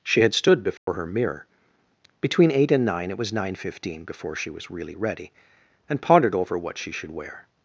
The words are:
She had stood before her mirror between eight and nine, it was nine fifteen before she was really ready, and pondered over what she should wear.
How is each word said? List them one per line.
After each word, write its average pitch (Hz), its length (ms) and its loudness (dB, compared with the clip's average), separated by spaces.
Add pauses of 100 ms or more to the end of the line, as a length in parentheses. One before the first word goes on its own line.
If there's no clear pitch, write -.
She - 180 2
had 110 140 4
stood 143 300 4
before 92 300 -4
her 85 120 -6
mirror 90 400 -4 (760)
between 160 300 6
eight 139 200 4
and 135 120 4
nine, 90 260 -2
it 98 80 -6
was 107 160 -4
nine 98 220 -2
fifteen 85 500 -8
before 80 320 -10
she - 160 -8
was 82 180 -14
really 82 260 -10
ready, 95 380 -6 (560)
and 147 140 -4
pondered 139 340 6
over 92 220 -2
what 85 200 -8
she - 140 -10
should 80 200 -10
wear. 76 360 -12 (160)